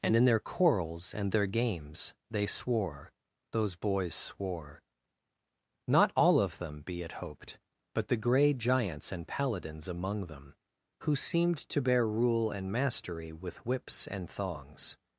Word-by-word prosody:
And 110 - +3
in 115 +2 +6
their 115 -3 +5
quarrels 90 - +1
and 100 -2 -2
their 105 0 +3
games, 95 -8 -1
they 105 -2 0
swore 100 - -1 0.4
those 105 -5 0
boys 95 -2 0
swore; 85 -7 -3 1.0
not - - +5
all - - +6
of - - -1
them 75 0 -8
be 85 +2 -6
it 85 - -9
hoped, - - -10 0.3
but - - -1
the - - +2
grey 130 +6 +4
giants 120 - 0
and 85 -3 -6
paladins 90 - -3
among 95 +3 -3
them 70 -4 -14 0.5
who 150 - +2
seemed 170 +3 +4
to 145 - -1
bear 125 -2 +3
rule 115 0 +1
and 95 -1 -5
mastery 90 -10 0
with 85 +5 -10
whips 125 +1 +2
and 95 -4 -6
thongs. - - -5
100 Hz, 150 wpm, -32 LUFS, 85-120 Hz, 1.0 s, in